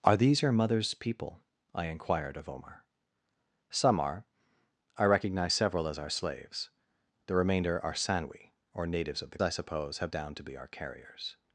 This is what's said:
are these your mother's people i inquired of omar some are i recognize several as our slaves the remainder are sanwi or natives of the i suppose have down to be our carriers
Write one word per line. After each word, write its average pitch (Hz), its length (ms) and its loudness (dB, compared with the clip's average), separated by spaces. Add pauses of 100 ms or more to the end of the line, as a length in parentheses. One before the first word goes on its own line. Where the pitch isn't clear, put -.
are 101 140 8
these 135 240 4
your 143 100 2
mother's 113 420 2
people 85 480 -8 (340)
i 85 100 -2
inquired 80 500 -2
of - 140 -10
omar - 360 -14 (840)
some 117 300 4
are 73 260 -4 (720)
i 107 80 4
recognize 95 480 4
several 90 380 2
as 78 100 -6
our 73 120 -8
slaves - 600 -6 (560)
the 92 80 -2
remainder 90 500 2
are 78 100 -4
sanwi - 580 -4 (200)
or 85 140 -4
natives 82 360 -4
of 69 80 -14
the - 100 -16
i 90 100 4
suppose 78 500 -6
have 87 100 -4
down 76 240 -6
to - 80 -12
be 67 140 -12
our 64 100 -14
carriers - 680 -12 (180)